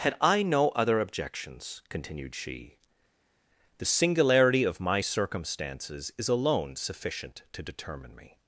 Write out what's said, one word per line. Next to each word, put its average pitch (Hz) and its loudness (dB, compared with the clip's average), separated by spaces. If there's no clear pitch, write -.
'Had 143 2
I 190 4
no 151 4
other 113 2
objections,' - -8
continued 69 -8
she, 64 -10
'the - -6
singularity 131 6
of 92 0
my 95 2
circumstances 78 -4
is 117 -4
alone 123 0
sufficient - -8
to - -10
determine 76 -12
me. 53 -20